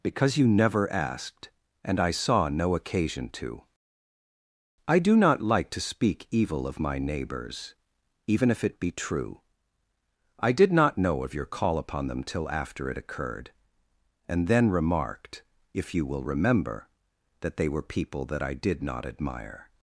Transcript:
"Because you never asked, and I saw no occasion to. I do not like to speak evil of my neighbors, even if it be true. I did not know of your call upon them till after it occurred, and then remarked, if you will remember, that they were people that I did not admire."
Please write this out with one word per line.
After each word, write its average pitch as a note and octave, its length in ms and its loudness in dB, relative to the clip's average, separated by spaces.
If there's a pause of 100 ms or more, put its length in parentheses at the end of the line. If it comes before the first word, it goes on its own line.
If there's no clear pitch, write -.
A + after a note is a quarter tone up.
"Because C3+ 320 0
you C3+ 120 6
never G#2 440 4
asked, C2+ 600 -6 (320)
and F#2+ 160 0
I F2 120 2
saw F#2+ 380 2
no E2+ 260 0
occasion D#2 540 -4
to. - 340 -10 (1200)
I D#3+ 100 4
do F#3+ 180 6
not F#3+ 260 6
like G#2+ 300 2
to - 160 -6
speak - 440 0
evil E2+ 340 0
of C#2 140 -6
my C#2+ 180 -2
neighbors, C2 800 -6 (500)
even A2 240 2
if A2+ 140 0
it - 160 -4
be F2+ 120 -2
true. A#1+ 500 -6 (1000)
I A#2+ 120 2
did F#3 200 6
not D#3 260 4
know E2 260 2
of C2 120 -8
your C#2+ 100 -4
call E2 320 -2
upon C#2+ 300 -4
them B1+ 160 -6
till D#2+ 260 -6
after C#2+ 400 -6
it B1+ 80 -6
occurred, B1 540 -10 (760)
and F2 200 0
then A#2 240 4
remarked, D#2+ 720 -2 (300)
if - 200 -6
you D#2+ 120 0
will C2+ 180 -6
remember, C#2+ 640 0 (540)
that E2 160 -6
they D#2 120 0
were D2 140 -4
people D2+ 420 -6
that D2 160 -6
I C#2 140 -6
did D2+ 260 -2
not B1+ 240 -6
admire." A#1+ 640 -10 (160)